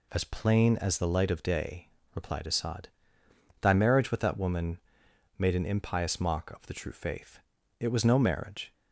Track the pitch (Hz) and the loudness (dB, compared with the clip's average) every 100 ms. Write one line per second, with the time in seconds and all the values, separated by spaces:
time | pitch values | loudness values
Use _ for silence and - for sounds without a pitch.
0 | _ - - - 110 113 117 113 98 - | _ -6 -6 -2 2 4 4 2 0 0
1 | 87 90 95 85 - 82 - 87 _ _ | 0 2 0 0 -2 -2 -4 -10 _ _
2 | _ - - 76 80 - 82 - - _ | _ -14 -8 -8 -4 -4 -4 -10 -14 _
3 | _ _ _ _ _ _ 101 95 110 135 | _ _ _ _ _ _ 4 6 6 4
4 | 120 117 95 - 92 87 85 85 _ _ | 2 -2 -2 -2 -2 -2 -2 -6 _ _
5 | _ _ _ - 92 90 85 101 - 90 | _ _ _ -2 0 0 0 -4 -2 -4
6 | 85 - 87 80 - - - - - - | -2 -2 -2 -2 -6 -18 -14 -12 -12 -8
7 | 82 - - - _ _ _ _ 117 117 | -8 -8 -12 -20 _ _ _ _ -2 2
8 | 117 127 110 73 - - - _ _ | 4 4 4 0 -6 -12 -16 _ _